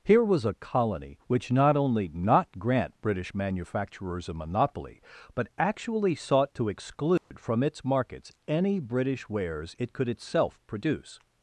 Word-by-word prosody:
Here 225 +4 +8
was 190 -7 +3
a - - 0
colony 95 - -2
which 125 0 0
not 140 +3 +7
only 120 -8 +2
not 90 - +3
grant 125 +2 0
British 100 -3 -2
manufacturers 95 -1 -4
a 90 - -6
monopoly, 80 0 -1 0.4
but - - -2
actually 210 -3 +1
sought 140 0 +2
to 120 -4 -1
exclude 155 - -1
from 115 0 0
its 150 0 -1
markets 130 -3 -1 0.2
any 190 +6 +2
British 130 -4 -2
wares 85 -6 -4
it 125 - -4
could 135 - -2
itself 120 - -1
produce. - - -4
125 Hz, 145 wpm, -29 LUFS, 100-145 Hz, 0.4 s, Here